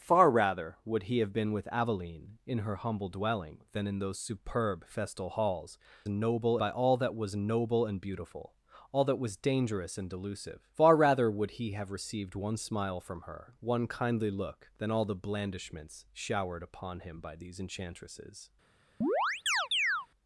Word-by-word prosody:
Far 175 +1 +9
rather 95 -6 +2
would 110 -1 -1
he 125 -1 +1
have 110 -3 +1
been 105 0 0
with 105 +2 -4
Aveline, 100 -4 -3
in 125 -3 -1
her 105 -2 -4
humble 105 -2 -3
dwelling, 95 -3 -3
than 105 -1 -3
in 100 -1 -3
those 95 0 -4
superb 105 -3 -3
festal - - -6
halls, - - -2 0.3
noble 115 +3 +2
by 105 -1 +1
all 125 +1 +4
that 125 -4 0
was 105 -2 -4
noble 115 +3 +2
and 100 -4 -5
beautiful 95 -2 -10 0.3
all 140 +1 +4
that 135 -2 +2
was 120 -7 -4
dangerous 115 -7 0
and 95 -3 -6
delusive. 100 +2 -9
Far 160 +1 +9
rather 140 -6 +6
would 105 -1 -1
he 115 -4 -5
have 100 -1 -7
received 100 0 -6
one 105 +3 -3
smile 100 -4 -3
from 85 -1 -11
her, 120 +6 -15
one 120 -1 0
kindly 115 -3 0
look, 100 -1 -7
than 105 +1 -2
all 110 0 +3
the 105 -1 -3
blandishments 90 -5 -7
showered 90 -3 -3
upon 90 0 -10
him 85 -4 -14
by 80 -1 -12
these 90 +3 -14
enchantresses. 90 -2 -11
105 Hz, 165 wpm, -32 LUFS, 95-115 Hz, 0.3 s, Far